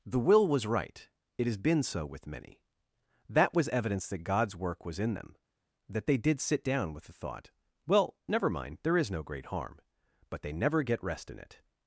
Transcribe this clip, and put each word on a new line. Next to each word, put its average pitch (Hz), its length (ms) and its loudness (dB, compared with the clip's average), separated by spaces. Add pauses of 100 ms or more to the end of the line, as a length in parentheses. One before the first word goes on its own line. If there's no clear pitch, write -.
The 123 140 0
will 190 280 8
was 139 180 2
right, - 420 -2 (300)
it 120 80 2
has 113 140 0
been 151 240 2
so 78 240 -2
with 71 180 -12
many. - 380 -12 (680)
That 147 240 4
was 151 160 2
evidence 104 400 0
that 95 100 -4
God's 98 360 0
work 87 280 -4
was 85 140 -6
in 110 160 0
them, - 240 -8 (520)
that 104 200 -4
they 143 100 4
did 143 240 2
sit - 240 -2
down 113 300 -2
with 76 100 -12
the - 80 -18
thought, - 380 -10 (360)
"Well, 196 300 2 (100)
never 208 220 0
mind, 76 320 -4
there 165 160 2
is 131 140 0
no 82 120 -2
great 69 240 -8
harm." 78 340 -6 (500)
But - 100 -8
they 76 100 -6
never 139 320 0
get 117 200 -2
rest 82 260 -6
in 53 100 -14
it. - 220 -20 (260)